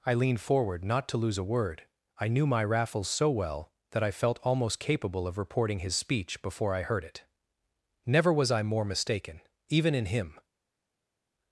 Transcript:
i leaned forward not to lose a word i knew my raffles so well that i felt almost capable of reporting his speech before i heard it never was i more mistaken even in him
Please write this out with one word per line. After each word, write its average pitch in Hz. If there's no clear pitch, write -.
i 127
leaned 123
forward 101
not 117
to -
lose 113
a 98
word 104
i 107
knew 131
my 117
raffles 110
so -
well 82
that 110
i 104
felt 117
almost 127
capable 95
of 90
reporting 104
his 90
speech -
before 95
i 92
heard 98
it -
never 160
was 139
i 110
more 107
mistaken 95
even 156
in 117
him 90